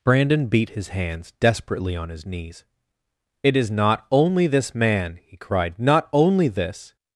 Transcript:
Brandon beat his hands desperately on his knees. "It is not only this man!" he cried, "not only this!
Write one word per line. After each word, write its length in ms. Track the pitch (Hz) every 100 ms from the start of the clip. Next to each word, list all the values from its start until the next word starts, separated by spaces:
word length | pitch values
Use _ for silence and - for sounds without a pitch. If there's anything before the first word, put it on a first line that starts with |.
Brandon 440 | - 131 139 151 127
beat 220 | 117 110
his 200 | 110 95
hands 440 | 95 85 82 85 _
desperately 560 | 117 110 - 92 92
on 140 | 87 82
his 160 | 80
knees. 400 | 92 90 82 - _ _ _ _ _ _ _ _
"It 120 | 139
is 140 | 135 110
not 380 | 104 104 110 _
only 360 | 135 165 185 170
this 260 | 139 -
man!" 460 | 117 113 104 87 87
he 140 | _ 95
cried, 400 | - 95 87 82
"not 320 | 127 156 -
only 360 | 143 170 190 151
this! 460 | 98 87 - - _ _